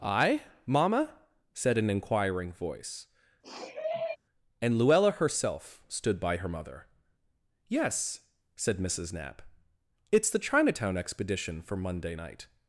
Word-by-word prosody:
"I, 295 +2 +3 0.2
mama?" 185 - +3 0.4
said 125 -2 +2
an 110 -2 +3
inquiring 95 -3 -1
voice, - - -8 1.5
and 120 0 +2
Luella 160 - +7
herself 155 -5 -2
stood - - -1
by 85 -1 -1
her 95 +2 -6
mother. 80 -2 -10 0.8
"Yes," - - -1 0.3
said 100 +1 -1
Missus 90 -1 -2
Knapp. 90 +2 -10 0.7
"It's 215 0 +7
the 220 - +1
Chinatown 200 - +3
expedition 90 -2 -4
for 100 +4 -7
Monday 90 -3 -5
night." 85 0 -12
100 Hz, 115 wpm, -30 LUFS, 90-145 Hz, 1.5 s, Luella